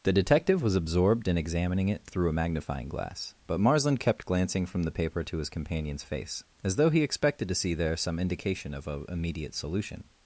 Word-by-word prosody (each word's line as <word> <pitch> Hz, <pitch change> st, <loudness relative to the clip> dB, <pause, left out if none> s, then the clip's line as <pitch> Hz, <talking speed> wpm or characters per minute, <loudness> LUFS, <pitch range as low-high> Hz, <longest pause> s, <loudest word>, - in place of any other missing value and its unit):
The 95 Hz, -, +4 dB
detective 145 Hz, -, +5 dB
was 105 Hz, -4 st, +3 dB
absorbed 95 Hz, +6 st, +3 dB
in 90 Hz, -2 st, +3 dB
examining 90 Hz, +3 st, 0 dB
it 105 Hz, -, -1 dB
through 90 Hz, -3 st, 0 dB
a 80 Hz, -, 0 dB
magnifying 80 Hz, -5 st, -3 dB
glass, -, -, -7 dB
but -, -, -2 dB
Marsland 140 Hz, +4 st, +5 dB
kept 120 Hz, -3 st, +1 dB
glancing 90 Hz, 0 st, +1 dB
from 90 Hz, 0 st, -3 dB
the 80 Hz, -, 0 dB
paper 80 Hz, 0 st, -2 dB
to 80 Hz, +2 st, -6 dB
his 75 Hz, -2 st, -3 dB
companion's 75 Hz, -2 st, -5 dB
face, -, -, -6 dB, 0.2 s
as 95 Hz, -1 st, 0 dB
though 155 Hz, +2 st, +6 dB
he 160 Hz, -1 st, +4 dB
expected 145 Hz, -2 st, +1 dB
to 95 Hz, -, -1 dB
see 90 Hz, -1 st, +1 dB
there 80 Hz, -1 st, 0 dB
some 85 Hz, 0 st, -1 dB
indication 90 Hz, -3 st, -3 dB
of 70 Hz, +1 st, -10 dB
an 75 Hz, 0 st, -6 dB
immediate 85 Hz, -3 st, -5 dB
solution. 100 Hz, +9 st, -5 dB
90 Hz, 205 wpm, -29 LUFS, 80-100 Hz, 0.2 s, though